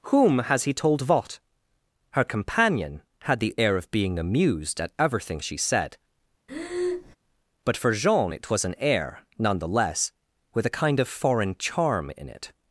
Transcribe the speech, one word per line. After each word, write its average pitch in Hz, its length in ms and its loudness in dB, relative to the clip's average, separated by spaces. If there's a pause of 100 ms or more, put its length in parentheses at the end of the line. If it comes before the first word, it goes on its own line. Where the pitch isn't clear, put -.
Whom 233 340 6
has 127 240 0
he 139 100 0
told?" 147 340 2
what 147 320 2 (720)
Her 131 120 2
companion 104 800 0 (160)
had 127 200 0
the 107 180 0
air 107 200 2
of 87 140 -6
being 95 260 0
amused 90 640 0
at 82 160 -8
everything 117 420 -2
she 78 180 -8
said; - 400 -2 (1700)
but 120 140 0
for 120 160 0
Jean 117 400 2
it - 180 -10
was 107 140 0
an 90 160 -2
air, 101 440 -2 (140)
none 104 220 2
the 80 80 -4
less, 98 440 -2 (420)
with 113 120 0
a 117 60 0
kind 143 280 0
of 127 100 0
foreign 110 480 0
charm 107 600 -2
in - 120 -14
it. - 240 -16 (180)